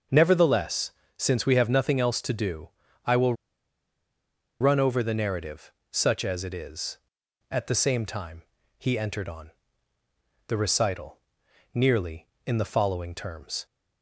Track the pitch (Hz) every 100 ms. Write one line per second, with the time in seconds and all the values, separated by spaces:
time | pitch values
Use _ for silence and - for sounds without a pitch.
0 | _ 135 165 175 165 113 82 - - _
1 | _ - - 123 - 127 117 131 131 135
2 | 123 - - 110 104 80 85 _ _ _
3 | - 123 127 117 _ _ _ _ _ _
4 | _ _ _ _ _ _ 135 139 135 127
5 | 110 110 107 92 78 76 - _ _ -
6 | - 113 107 90 92 90 73 78 - -
7 | _ _ _ _ _ 131 - 123 143 127
8 | 110 107 82 82 _ _ _ _ 131 120
9 | 107 104 87 80 80 _ _ _ _ _
10 | _ _ _ _ - 107 104 - 107 90
11 | 73 - _ _ _ _ _ 120 131 117
12 | 87 80 _ _ - 113 101 117 101 90
13 | 87 87 95 82 78 - - _ _ _